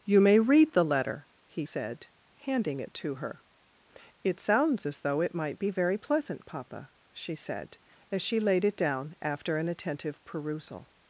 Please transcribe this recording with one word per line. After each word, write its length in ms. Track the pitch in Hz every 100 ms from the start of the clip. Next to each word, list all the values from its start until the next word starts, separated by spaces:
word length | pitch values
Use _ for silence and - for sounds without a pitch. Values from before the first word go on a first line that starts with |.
"You 160 | - 202
may 200 | 196 214
read 340 | 226 294 311
the 100 | 180
letter," 420 | 160 139 127 143 - _
he 200 | _ -
said, 480 | 147 147 110 131 - _ _ _
handing 380 | - 262 160 139
it 140 | 113 -
to 200 | 151 135
her. 260 | 127 - _ _ _ _ _ - - _
"It 160 | 190 175
sounds 460 | - 220 311 247 147
as 140 | 147
though 220 | 143 143
it 120 | 175
might 240 | 170 151 -
be 120 | 196
very 280 | 190 175 208
pleasant, 460 | - 302 - 151 -
papa," 440 | 151 127 110 139 _ _
she 240 | - - 156
said, 420 | - 101 - - _ - _
as 100 | 190
she 180 | - 226
laid 240 | 214 185
it 120 | 202 -
down 400 | 160 135 147 -
after 360 | 151 147 - 156
an 100 | 165
attentive 560 | 175 175 147 156 143
perusal. 680 | - 160 151 156 - 104 - _